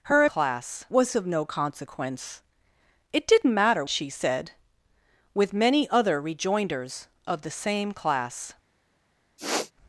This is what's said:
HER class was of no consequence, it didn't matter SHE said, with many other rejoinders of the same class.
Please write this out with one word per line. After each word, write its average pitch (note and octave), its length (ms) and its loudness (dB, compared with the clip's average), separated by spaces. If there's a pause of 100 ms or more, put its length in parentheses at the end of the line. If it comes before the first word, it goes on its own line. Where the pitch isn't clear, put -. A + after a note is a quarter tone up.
HER D4 200 6
class C3+ 680 -2
was B3 240 2
of G3 100 0
no E3 180 0
consequence, - 960 -8 (720)
it D4+ 140 -2
didn't A4 260 6
matter G3+ 360 2
SHE C#3 220 -6
said, C3 420 -2 (800)
with G3+ 200 2
many B3 340 4
other G#3 320 2
rejoinders D#3+ 880 -4 (180)
of E3+ 140 -4
the D#3 100 -10
same G#3 440 -4
class. C3 580 -4 (1400)